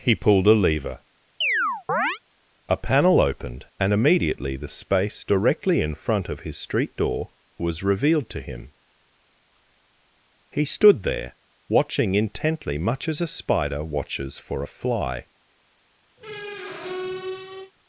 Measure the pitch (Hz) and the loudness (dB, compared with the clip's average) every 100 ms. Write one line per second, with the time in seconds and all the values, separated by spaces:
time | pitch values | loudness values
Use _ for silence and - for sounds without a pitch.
0 | 127 107 110 101 95 110 90 78 67 64 | 0 2 4 4 6 6 4 0 -4 -10
1 | _ _ _ _ - 1077 1077 906 - - | _ _ _ _ -2 -2 -2 -4 -4 -2
2 | - 440 _ _ _ _ - - - 131 | -2 -6 _ _ _ _ -4 -2 2 2
3 | 175 151 71 - 67 62 - _ 98 104 | 4 4 4 0 -8 -10 -14 _ 0 4
4 | 131 175 82 - 67 67 71 - - 95 | 4 4 2 -2 -4 -4 -6 -8 0 0
5 | 104 - - 98 113 156 196 156 78 76 | 0 -4 0 2 2 0 0 0 0 -2
6 | - 107 87 73 - 76 - 110 139 - | 0 0 0 -6 -6 -8 -2 -2 -2 -2
7 | 78 64 - _ _ - 85 80 98 98 | -2 0 -6 _ _ -4 -4 0 0 2
8 | 143 160 127 82 67 60 58 _ _ _ | 2 0 -2 -10 -8 -10 -12 _ _ _
9 | _ _ _ _ _ _ _ _ _ _ | _ _ _ _ _ _ _ _ _ _
10 | _ _ _ _ _ - 151 - 208 139 | _ _ _ _ _ -4 -2 6 6 8
11 | 82 62 62 _ _ _ _ 110 151 - | 0 -2 -6 _ _ _ _ 2 2 0
12 | 107 196 107 - 156 160 - 73 92 127 | 2 2 0 -2 -2 -2 -4 -2 -2 -2
13 | - 151 170 - - 98 73 71 80 73 | -4 -4 -4 -4 0 0 0 -4 -2 -4
14 | 69 - 69 - - 69 71 - 127 113 | -4 -6 -6 -8 -8 -6 -6 -6 -4 -2
15 | 69 62 - _ _ _ _ _ _ _ | -2 -6 -10 _ _ _ _ _ _ _
16 | _ _ 427 415 415 403 370 359 359 370 | _ _ -16 -12 -12 -12 -14 -12 -10 -8
17 | 370 370 370 370 381 381 381 _ | -6 -8 -8 -10 -12 -16 -18 _